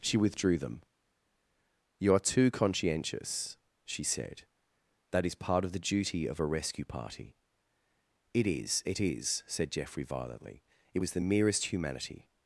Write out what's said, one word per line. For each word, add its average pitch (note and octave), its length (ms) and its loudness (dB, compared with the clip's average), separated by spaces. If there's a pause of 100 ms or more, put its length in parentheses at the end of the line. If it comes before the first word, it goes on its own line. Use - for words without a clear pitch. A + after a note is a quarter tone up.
She - 160 2
withdrew G2 400 4
them. B1+ 240 -6 (1160)
"You G2 140 6
are G2 60 8
too B2+ 320 4
conscientious," - 1040 -2 (280)
she - 180 -8
said. - 420 -6 (680)
"That F#2 140 2
is F2 100 0
part F2+ 280 2
of F#2 80 -4
the F#2 80 -4
duty F#2 460 0
of C#2+ 140 -4
a D#2+ 60 2
rescue D#2 400 -4
party." A1 500 -10 (1000)
"It A#2 140 4
is, C2 380 -2
it F#2+ 140 -2
is," D#2+ 460 -2
said - 260 -4
Geoffrey D2 320 -6
violently. A#1+ 600 -8 (300)
"It F#2 60 0
was F#2 160 -2
the F2+ 80 -2
merest G2+ 480 2
humanity." D2+ 600 -6 (160)